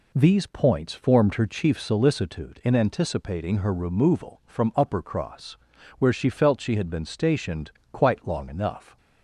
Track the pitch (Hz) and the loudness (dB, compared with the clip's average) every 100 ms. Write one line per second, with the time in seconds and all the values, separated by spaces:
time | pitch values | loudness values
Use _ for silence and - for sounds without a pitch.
0 | _ 135 156 196 - - 143 78 82 - | _ 4 4 4 -2 0 0 2 -6 -4
1 | - 127 104 - 107 - 160 120 - 107 | 4 6 4 2 -2 0 0 0 -2 2
2 | 135 - 90 - - - 123 123 107 - | 2 2 -6 -8 -14 -6 0 2 2 -2
3 | 170 - - 87 82 104 101 90 87 90 | -4 -4 -6 -6 -2 -2 -2 -2 -2 2
4 | 156 165 - - _ - 113 - 147 92 | 2 2 -4 -20 _ -2 0 0 -2 -4
5 | - 90 64 - - - _ _ - - | -6 -8 -8 -14 -20 -20 _ _ -20 0
6 | 131 - 131 - 147 131 - 107 87 82 | 0 2 -2 2 2 2 -2 -4 -4 -6
7 | 80 - 160 156 - 80 76 _ _ - | -8 -4 -2 -2 -4 -8 -8 _ _ 0
8 | 135 - - 78 67 78 101 - - _ | 0 0 -6 -8 -8 -6 -6 -6 -20 _
9 | _ _ | _ _